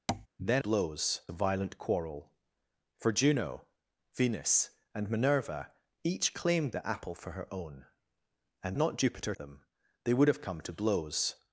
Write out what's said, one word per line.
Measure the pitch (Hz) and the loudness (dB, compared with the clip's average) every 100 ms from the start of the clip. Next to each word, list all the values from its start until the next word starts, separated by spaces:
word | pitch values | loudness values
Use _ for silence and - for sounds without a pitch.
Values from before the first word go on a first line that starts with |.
| - - - - | -2 -4 -8 -4
Then | 95 131 | 2 2
blows | 104 107 85 76 - - - | 4 4 2 0 -4 -4 -8
a | |
violent | 85 98 95 98 - | 0 2 2 -2 -4
quarrel, | - 95 80 73 - _ _ _ _ _ _ _ | 0 0 0 -8 -12 _ _ _ _ _ _ _
for | 117 | 0
Juno, | 104 139 143 80 65 - _ _ _ _ | 4 4 4 0 -6 -14 _ _ _ _
Venus, | - 123 98 - - - _ _ | 0 0 2 0 0 0 _ _
and | 107 104 | -6 -2
Minerva | 110 135 143 - 73 67 _ _ _ | 0 2 2 0 -8 -8 _ _ _
each | 165 190 - | -4 -2 -4
claimed | - 175 175 143 | -2 0 0 0
the | 90 98 | -2 -4
Apple | 107 - | -4 -6
for | 85 - | -8 -8
her | 85 - | -8 -6
own. | 95 80 69 - _ _ _ _ _ _ _ | -6 -6 -10 -18 _ _ _ _ _ _ _
And | 95 95 | -4 0
not | 156 - | -2 2
Jupiter | 127 - - 101 | 0 0 -6 -6
them, | 73 71 _ _ _ _ | -8 -14 _ _ _ _
they | 120 | 0
would | 123 143 | 6 6
have | 131 | 4
come | - 82 | -4 -6
to | - | -8
blows. | 85 107 98 78 - - - _ | -2 0 2 0 -4 -4 -6 _